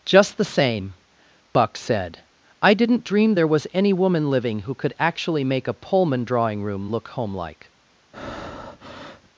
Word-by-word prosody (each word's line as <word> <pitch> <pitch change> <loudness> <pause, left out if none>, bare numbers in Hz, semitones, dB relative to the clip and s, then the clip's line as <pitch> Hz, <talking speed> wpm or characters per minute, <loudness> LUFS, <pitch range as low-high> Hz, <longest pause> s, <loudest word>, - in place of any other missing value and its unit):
"Just 195 +2 +6
the 210 - +1
same," 105 - -1 0.6
Buck - - +2
said, - - -4 0.4
"I 190 +5 +7
didn't 235 +1 +2
dream 215 +2 +3
there 165 -5 +3
was 155 -1 0
any 195 +2 +3
woman 180 -5 +1
living 120 -5 -1
who 130 +7 -8
could 150 - -4
actually 160 -2 -1
make 130 -1 -2
a - - -1
Pullman 155 -11 0
drawing 115 -4 -1
room 100 -1 -6
look 115 0 -5
homelike." 95 - -9
140 Hz, 145 wpm, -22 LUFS, 115-190 Hz, 0.6 s, I